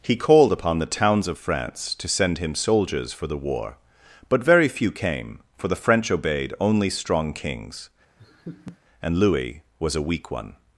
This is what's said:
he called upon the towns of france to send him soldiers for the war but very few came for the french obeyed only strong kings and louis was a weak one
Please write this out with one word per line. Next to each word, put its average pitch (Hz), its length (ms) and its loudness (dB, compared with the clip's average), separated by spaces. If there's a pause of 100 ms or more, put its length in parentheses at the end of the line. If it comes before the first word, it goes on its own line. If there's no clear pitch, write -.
he 123 120 2
called 147 360 6
upon 82 280 0
the 78 120 -2
towns 104 360 2
of 82 100 -6
france - 600 -6
to - 120 -12
send 87 320 0
him 78 160 -4
soldiers 80 580 0
for - 140 -8
the 73 100 -4
war 64 420 -6 (500)
but 123 140 2
very 165 260 6
few 110 240 -2
came 60 480 -6 (160)
for - 100 -6
the 90 160 -2
french 113 280 2
obeyed 76 500 -2
only 101 280 2
strong 78 440 -2
kings - 560 -10 (1160)
and 85 140 0
louis 80 460 2 (160)
was 80 180 -2
a 78 40 -2
weak 78 300 -4
one 53 240 -8 (220)